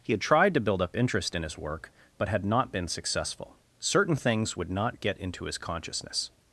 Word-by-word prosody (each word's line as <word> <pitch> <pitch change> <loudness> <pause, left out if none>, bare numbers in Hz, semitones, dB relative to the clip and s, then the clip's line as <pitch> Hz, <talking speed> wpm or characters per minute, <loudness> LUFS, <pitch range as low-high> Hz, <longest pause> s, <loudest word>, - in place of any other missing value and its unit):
He 120 -1 -1
had 110 - 0
tried 170 +6 +7
to - - +3
build 100 -3 +1
up 90 -1 -2
interest 110 -7 +1
in 85 - -2
his 80 - -7
work - - -8 0.3
but 105 - -1
had 105 -2 0
not 120 +5 +2
been 95 -4 -3
successful. - - -3 0.2
Certain 175 -6 +4
things 110 -7 0
would 90 0 -5
not 100 +6 -2
get 100 -3 -1
into 90 -3 -7
his - - -4
consciousness. - - -4
105 Hz, 210 wpm, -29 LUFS, 95-120 Hz, 0.3 s, tried